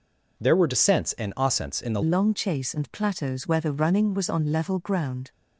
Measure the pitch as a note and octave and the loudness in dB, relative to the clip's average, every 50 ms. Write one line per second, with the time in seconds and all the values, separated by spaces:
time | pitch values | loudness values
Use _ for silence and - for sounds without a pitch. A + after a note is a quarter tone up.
0 | _ _ _ _ _ _ _ _ A2 B2+ D#3+ F#3+ F3+ C3+ A#2 - - - F#3+ A#2+ | _ _ _ _ _ _ _ _ 2 4 6 6 4 2 2 2 4 4 4 4
1 | E2 - - - A2+ G2 - - C3 C3+ - - C#3+ - - - - A#2+ A2 G#2 | 2 -2 -4 -4 -4 -4 -2 0 0 0 0 -2 -4 -6 -6 -6 -4 -2 0 0
2 | C3 D#3+ E3+ F#3 G3+ G#3+ G#3 - - G3+ D#3+ C3+ B2+ - - D3+ C#3+ - - - | 2 2 2 2 2 2 0 0 -2 -2 -2 -2 -4 -4 -4 -4 -6 -6 -4 -2
3 | G#3 G#3 F#3 - D3 C3+ C3 C3 - - D#3+ D#3+ D#3+ D#3 C#3 C#3+ D#3 E3 F3+ G#3 | -2 -2 -2 -2 -4 -4 -4 -4 -2 0 0 0 0 -2 0 0 2 2 4 2
4 | G#3+ G#3 F#3+ G3 F#3 - E3+ D#3+ D3+ D3 D3+ D#3+ D#3+ - F#3+ F#3 - - G3 F3+ | 2 0 0 -2 -2 -2 0 0 0 2 0 0 0 -2 -4 -4 -2 -2 -2 -2
5 | D#3 C3 B2+ B2+ C3 - _ _ _ _ _ | -2 -2 -4 -6 -8 -12 _ _ _ _ _